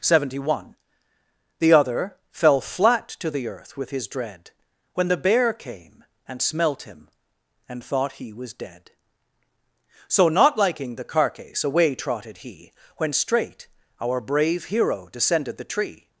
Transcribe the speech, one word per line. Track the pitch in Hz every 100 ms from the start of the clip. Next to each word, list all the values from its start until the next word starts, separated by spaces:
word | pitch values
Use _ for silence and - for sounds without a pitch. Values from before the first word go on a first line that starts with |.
Seventy | - 165 139 139 139
one | 127 95 - _ _ _ _ _ _ _ _
The | 165
other | 156 131 120 190 _ _
fell | - 160 139
flat | - - 208 233 - -
to | 165
the | 139 117
earth | 95 - -
with | 127
his | 135 117
dread, | 135 113 90 - _ _ _ _
When | - 180
the | 180
bear | 185 233 240
came | 220 143 98 82 - _ _ -
and | 127
smelt | - 160 165 135
him, | 113 78 76 _ _ _ _ _ -
and | 123
thought | - 135 139
he | - 123
was | 107 123
dead; | - 101 87 - _ _ _ _ _ _ _ _ _ _ _ _
So | - 170
not | 160 262 247
liking | 196 156 127
the | 117
carcase | 123 156 131 - 95 -
away | 143 147 160
trotted | 131 143 113 110 98
he, | 131 82 87 _ - _
When | 156
straight | 139 - 233 151 - - _ _ _
our | 120 127
brave | 113 147 156 170
hero | - 220 185 101 87
descended | 123 - 165 127 107
the | 120
tree. | - 190 82 _ _